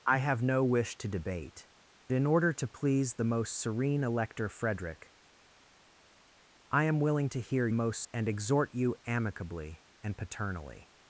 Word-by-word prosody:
I 130 - +6
have 135 -3 +1
no 130 +1 +4
wish 120 -2 +2
to - - -6
debate; 90 -6 -7 0.4
in 130 +1 +3
order 170 +3 +5
to 135 -2 -4
please 135 0 +1
the 115 - -2
most 115 -1 +1
serene 135 +5 0
Elector 115 -2 -1
Frederick, 95 -7 -5 1.6
I 140 +3 +5
am 155 -1 +3
willing 145 -1 +3
to 130 - -4
hear 120 +2 0
most, 115 -1 +1
and 115 -2 -2
exhort 115 +7 +1
you 125 0 +1
amicably 85 -9 -5 0.2
and 105 -2 -6
paternally." 95 -8 -8
120 Hz, 145 wpm, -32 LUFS, 105-135 Hz, 1.6 s, I